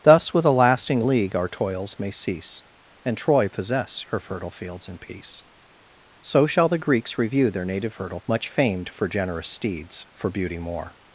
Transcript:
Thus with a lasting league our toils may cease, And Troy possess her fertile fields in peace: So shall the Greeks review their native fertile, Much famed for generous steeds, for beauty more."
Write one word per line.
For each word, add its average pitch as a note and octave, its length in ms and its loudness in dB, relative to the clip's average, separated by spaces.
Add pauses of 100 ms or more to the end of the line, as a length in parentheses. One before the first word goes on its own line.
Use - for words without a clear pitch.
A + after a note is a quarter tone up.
Thus D#3+ 300 8
with E3 120 2
a D3+ 60 6
lasting B2+ 560 4
league A2+ 300 0
our F2+ 120 0
toils F#2+ 520 -6
may G2+ 120 -4
cease, - 520 -6 (400)
And A#2 140 -2
Troy C3 300 4
possess A2 640 -4
her G#2 100 -2
fertile G2 300 -8
fields F2+ 380 -12
in F2+ 100 -12
peace: - 460 -12 (800)
So C#3+ 240 4
shall E3 220 2
the E3+ 100 0
Greeks C3+ 400 0
review B2 320 2
their F2+ 160 -4
native G2 300 -4
fertile, F2+ 380 -8
Much A2+ 220 0
famed G2 400 0
for - 180 -2
generous F2+ 400 -2
steeds, - 680 -6
for - 160 -4
beauty F2+ 280 -4
more." E2+ 400 -8 (160)